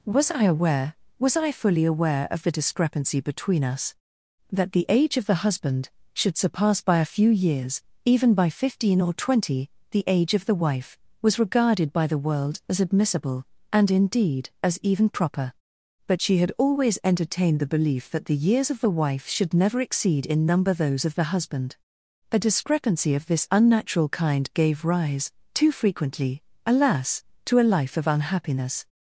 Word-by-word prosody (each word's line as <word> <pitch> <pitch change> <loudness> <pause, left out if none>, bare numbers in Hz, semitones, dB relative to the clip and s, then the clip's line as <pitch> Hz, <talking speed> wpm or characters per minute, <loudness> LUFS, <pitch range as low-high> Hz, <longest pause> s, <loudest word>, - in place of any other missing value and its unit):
Was 275 +8 +2
I 220 - +2
aware, 155 -4 +1 0.2
was 265 +5 +2
I 315 -2 0
fully 190 - +1
aware 155 -3 0
of 170 - -4
the 175 - 0
discrepancy 150 -2 -1
between 145 +4 -2
us? 130 +1 -3 0.6
That 190 -1 -1
the 175 -2 0
age 280 +8 +3
of 255 -5 -2
the 200 -1 +1
husband, 140 -10 -2 0.2
should 195 -6 0
surpass 200 +2 +1
by 180 -2 +3
a 160 -2 0
few 215 +2 +4
years, 150 - 0 0.2
even 245 -1 +5
by 185 -4 +2
fifteen 210 - 0
or 175 -1 0
twenty, 160 - -1 0.2
the 205 -2 0
age 175 -2 +2
of 195 -2 -1
the 220 - +3
wife, 145 -7 -3 0.2
was 220 -2 +3
regarded 225 - +2
by 160 -2 +1
the 155 -1 -1
world 145 0 -3
as 185 - -2
admissible, 175 -9 0 0.3
and, 210 -2 +4
indeed, 190 - +1
as 180 0 0
even 200 +2 +2
proper; 140 -10 -4 0.5
but 185 -3 +1
she 195 0 +2
had 175 0 +1
always 270 -5 +2
entertained 175 -3 +1
the 145 -2 -3
belief 150 -5 -1
that 160 -1 -5
the 150 - 0
years 230 - +1
of 250 -6 -6
the 225 - +3
wife 145 -6 -2
should 190 -6 -1
never 200 +8 +2
exceed 175 - 0
in 155 0 +1
number 185 +2 +2
those 150 -5 -1
of 160 - -2
the 170 +1 0
husband. 150 -6 -4 0.6
A 220 - +3
discrepancy 220 - +1
of 145 +3 -3
this 165 -3 0
unnatural 205 -7 +4
kind 145 -4 -1
gave 155 -1 +1
rise, 160 -5 -1 0.2
too 310 +1 +4
frequently, 150 - -3 0.2
alas! 235 - +2 0.2
to 245 0 +4
a 235 -1 +5
life 160 -8 0
of 160 -1 -2
unhappiness. 150 -4 -2
175 Hz, 175 wpm, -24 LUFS, 150-210 Hz, 0.6 s, even